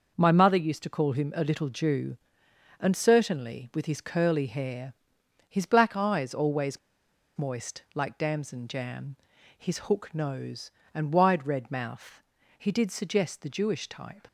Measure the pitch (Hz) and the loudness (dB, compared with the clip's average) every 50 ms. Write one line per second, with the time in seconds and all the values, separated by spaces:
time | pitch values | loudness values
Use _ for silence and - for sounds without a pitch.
0 | _ _ _ - 170 170 165 180 190 196 190 185 156 156 147 - - 156 - - | _ _ _ 4 4 6 8 8 8 8 6 4 0 0 -4 -4 -8 -8 -2 0
1 | 156 147 123 139 147 143 - 165 160 143 156 - 156 135 117 - 160 156 143 131 | 0 0 2 -2 -2 -4 -2 -2 0 0 0 -2 -4 -6 -4 -2 0 0 0 0
2 | 131 135 127 _ _ _ _ _ _ _ _ _ _ _ - _ - 190 185 - | -2 -6 -10 _ _ _ _ _ _ _ _ _ _ _ -12 _ 0 0 0 4
3 | - 226 233 233 220 - 180 139 123 113 123 123 127 - - 160 147 - 147 - | 6 6 6 6 6 2 -2 -4 -4 -8 -10 -12 -14 -6 -6 -6 -4 -4 -6 -6
4 | _ - - 175 170 170 160 151 139 123 - 143 135 131 123 123 127 135 - _ | _ -4 0 2 2 4 2 2 -2 -2 -4 -6 -6 -6 -8 -8 -10 -12 -14 _
5 | _ _ _ _ _ _ _ _ _ _ _ 196 175 _ 226 233 233 220 - 196 | _ _ _ _ _ _ _ _ _ _ _ -4 0 _ 6 4 4 4 0 -2
6 | 202 208 208 160 131 127 - 127 151 147 143 147 143 139 131 - _ _ _ _ | -2 0 0 -2 -2 -4 -4 -2 -2 0 0 0 -2 -4 -6 -8 _ _ _ _
7 | _ _ _ _ _ _ _ - 147 135 123 117 - - - - _ _ _ 151 | _ _ _ _ _ _ _ -6 -6 -6 -6 -8 -8 -12 -14 -14 _ _ _ -4
8 | 139 - 113 _ 156 151 156 151 143 - - 123 120 117 - 135 123 123 123 127 | -4 -4 -2 _ -2 -2 -2 -4 -6 -8 -10 -12 -10 -8 -6 -6 -6 -6 -8 -10
9 | 131 139 135 _ _ _ _ _ _ - _ _ - - 170 - - - 208 202 | -10 -12 -12 _ _ _ _ _ _ -20 _ _ -6 -6 -6 -6 0 0 0 0
10 | - - - 156 156 143 135 131 123 123 120 117 - - _ _ _ _ _ 160 | 0 -10 -6 -4 -4 -4 -6 -8 -8 -10 -10 -12 -14 -18 _ _ _ _ _ -6
11 | 156 143 156 175 185 190 185 165 131 143 143 135 117 - 143 131 120 117 120 - | -4 2 4 6 6 6 4 2 0 -2 -4 -4 -4 -6 -6 -6 -6 -6 -8 -12
12 | - - - - _ _ _ _ _ _ _ _ - 202 175 233 233 190 - - | -16 -20 -20 -20 _ _ _ _ _ _ _ _ -4 -2 0 0 0 0 -2 -8
13 | 208 165 - 208 180 - - _ - 143 - - 202 220 180 - - - - - | -8 0 0 0 0 0 -6 _ -12 -10 -4 -2 -2 -2 -2 -4 -8 -14 -14 -16
14 | - - 190 214 _ - | -14 -16 -16 -20 _ -20